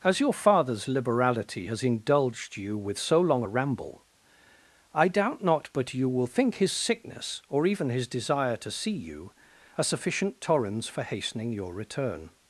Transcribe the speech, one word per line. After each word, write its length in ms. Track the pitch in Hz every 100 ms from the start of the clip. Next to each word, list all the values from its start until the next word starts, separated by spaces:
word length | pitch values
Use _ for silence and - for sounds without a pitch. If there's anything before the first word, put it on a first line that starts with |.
'As 160 | 185 190
your 140 | 285
father's 540 | - 208 196 131 110 -
liberality 800 | 131 123 120 127 117 - -
has 180 | 90 113
indulged 720 | 127 113 113 143 131 110 -
you 220 | - 98 104
with 200 | 101 98
so 220 | - 160
long 240 | 180 131
a 60 | 107
ramble, 580 | 120 139 123 69 - _ _ _ _ _ _ _ _ _
I 140 | 156 180
doubt 360 | 196 202 -
not 280 | 185 156 -
but 220 | 139 127
you 120 | 127 131
will 200 | 127 123
think 280 | - 254
his 160 | - 190
sickness, 720 | - - 226 120 113 - - _
or 160 | 143
even 240 | 175 202 143
his 180 | 123 120
desire 500 | 123 110 139 131 113
to 140 | -
see 260 | - 220 190
you, 360 | 80 76 92 _ _ _ - -
a 80 | -
sufficient 560 | 156 185 - 196 -
torrens 480 | - 156 104 110 -
for 140 | -
hastening 500 | 117 104 - 117 117
your 200 | 104 90
return. 580 | 90 110 - 131 80 78 _